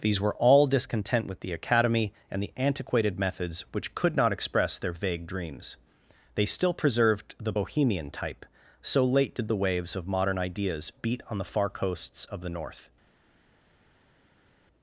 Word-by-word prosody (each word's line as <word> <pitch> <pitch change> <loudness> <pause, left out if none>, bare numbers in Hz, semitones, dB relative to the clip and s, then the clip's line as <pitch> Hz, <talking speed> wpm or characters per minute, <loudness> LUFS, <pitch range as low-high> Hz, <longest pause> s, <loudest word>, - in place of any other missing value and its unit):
These 105 -2 +2
were 105 +1 0
all 140 +4 +7
discontent 120 -4 +1
with 95 - -9
the 90 - -6
Academy 115 +2 +2 0.2
and 95 - -4
the 100 - -5
antiquated 125 -7 0
methods 90 -3 -2
which - - -4
could - - +1
not - - +4
express - - +1
their 90 - -3
vague 85 -1 -4
dreams. 85 -5 -6 0.6
They 105 0 +2
still 180 +8 +6
preserved 115 -9 +2
the 110 -1 -4
Bohemian 105 - 0
type, - - -7 0.4
so 135 -2 +3
late 135 +2 +2
did 120 -4 -4
the 110 - +1
waves 90 -1 -1
of 90 -2 -6
modern 95 0 0
ideas 90 -2 -2
beat 120 +2 -2
on 105 -4 -4
the 95 - -6
far 100 -1 +1
coasts 95 -3 -3
of - - -9
the 90 - -7
North. 85 -7 -9
100 Hz, 160 wpm, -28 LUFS, 90-120 Hz, 0.6 s, all